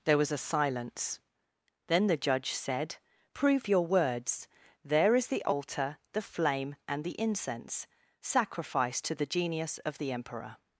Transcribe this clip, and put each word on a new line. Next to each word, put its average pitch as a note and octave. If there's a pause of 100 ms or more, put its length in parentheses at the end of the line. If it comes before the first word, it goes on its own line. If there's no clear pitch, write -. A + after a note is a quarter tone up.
There D3+
was D3
a D3
silence; C3+ (680)
then F#3
the F3
judge C3
said, C#3 (380)
"Prove C#4
your F#3
words; D3 (380)
there D#3+
is B3+
the -
altar, C#3+ (140)
the G#3+
flame, C#3
and C#3+
the D3
incense; G3 (340)
sacrifice D3
to -
the D3
genius E3
of D3
the C#3
Emperor." A#2 (220)